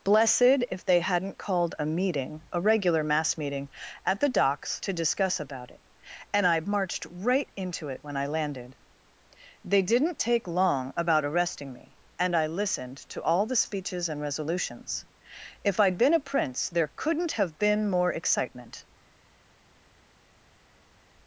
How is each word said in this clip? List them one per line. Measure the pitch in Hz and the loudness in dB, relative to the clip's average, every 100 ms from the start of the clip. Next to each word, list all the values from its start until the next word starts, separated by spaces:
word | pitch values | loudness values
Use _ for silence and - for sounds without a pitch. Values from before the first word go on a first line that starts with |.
Blessed | - 214 226 - 247 269 | 4 4 4 4 6 6
if | - 190 | 2 -4
they | - 175 | 2 2
hadn't | 170 180 190 - | 4 0 0 -6
called | - 180 170 - | -2 2 2 0
a | |
meeting, | 151 165 190 147 151 151 - | 0 2 2 0 -2 -8 -6
a | 175 | 0
regular | 190 220 180 160 | 2 2 4 2
mass | 151 151 160 - | 2 0 0 -2
meeting, | 143 139 139 - - - | -2 -4 -6 -12 -14 -6
at | - 202 | -4 0
the | 285 | 2
docks | 214 139 143 - - | 4 2 0 -6 -6
to | - | -4
discuss | 170 160 - 190 - | -2 -2 0 -2 -2
about | 143 131 123 | -6 -8 -12
it, | - _ _ - - - | -16 _ _ -20 -20 -4
and | 208 185 | 2 4
I | 165 | 2
marched | 165 202 185 - - | 2 0 0 -4 -8
right | 180 208 262 277 | -4 0 0 0
into | - 185 - 147 | -6 -4 -4 -6
it | 131 | -6
when | 147 143 | -4 -2
I | |
landed. | 139 156 151 135 123 - _ _ _ _ _ - - - | 0 0 -2 -4 -10 -16 _ _ _ _ _ -20 -20 -16
They | 175 196 | 0 2
didn't | 185 240 320 - | 4 2 2 0
take | 233 240 180 | 0 0 0
long | 170 185 139 127 - | 2 2 2 -2 -2
about | 170 156 | 2 2
arresting | 147 160 175 - 139 | 2 0 -2 -4 -10
me, | 123 - - - - | -12 -16 -20 -20 -4
and | 180 | 0
I | 170 156 | 2 0
listened | 165 208 - 127 131 - | -2 -2 -2 -6 -10 -10
to | - | -4
all | - 175 | 0 2
the | 220 | 2
speeches | 254 - 196 - 180 165 | 0 -2 -4 -4 -4 -4
and | 147 | -4
resolutions. | 147 147 151 180 - 120 - - - _ - - - - | -4 -4 -2 -2 -4 -8 -8 -10 -10 _ -20 -18 -18 -4
If | 208 190 | -2 2
I'd | 196 180 | 2 4
been | 262 | 4
a | 330 - | 4 2
prince | 269 143 127 - | -2 0 -4 -2
there | 170 156 | 0 -2
couldn't | - 294 311 349 | -2 -2 0 -2
have | - 180 - | 0 -2 2
been | 208 208 208 | 2 2 2
more | 180 180 | 2 2
excitement. | 170 - - 127 123 117 - - _ _ _ _ _ _ _ _ _ _ _ _ _ _ _ _ _ _ _ _ _ _ _ | 0 -2 -2 -2 -6 -14 -18 -20 _ _ _ _ _ _ _ _ _ _ _ _ _ _ _ _ _ _ _ _ _ _ _